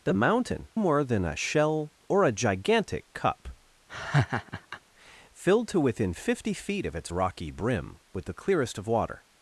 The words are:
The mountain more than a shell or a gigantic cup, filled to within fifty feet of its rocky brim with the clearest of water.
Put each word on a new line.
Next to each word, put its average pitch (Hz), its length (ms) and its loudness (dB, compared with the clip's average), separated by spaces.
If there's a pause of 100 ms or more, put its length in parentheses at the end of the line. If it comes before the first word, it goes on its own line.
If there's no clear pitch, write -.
The - 120 0
mountain 156 600 2
more 156 300 2
than 113 180 2
a 78 140 -2
shell 151 560 0 (160)
or 190 160 6
a 135 80 4
gigantic 101 800 0
cup, - 340 -4 (1800)
filled 214 380 2
to 185 100 2
within 110 340 2
fifty 233 400 -2
feet 202 320 -4
of 80 80 -4
its 160 180 -8
rocky 90 420 -2
brim 73 480 -4 (140)
with 95 120 -6
the 92 80 -8
clearest 160 440 -2
of 98 80 -10
water. 110 380 -2 (180)